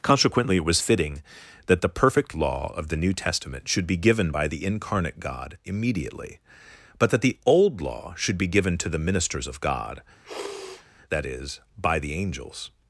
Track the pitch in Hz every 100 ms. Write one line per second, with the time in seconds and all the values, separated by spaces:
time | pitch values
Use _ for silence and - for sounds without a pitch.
0 | - 139 135 - 117 92 80 80 - 113
1 | 76 73 - - - - - 90 87 -
2 | 131 143 - 80 73 65 - - 76 78
3 | 90 - - - 69 65 - - 87 90
4 | 107 110 87 73 76 76 95 104 - 101
5 | 82 - 73 64 65 - - 101 117 98
6 | 62 - - - _ - - - - -
7 | 117 123 131 - - 165 202 107 67 58
8 | - 85 - 90 92 98 92 85 85 78
9 | 80 95 - 71 - 65 76 64 55 -
10 | - _ - - - - - - - _
11 | _ 76 65 64 69 - _ - - 82
12 | 71 78 98 67 - - - _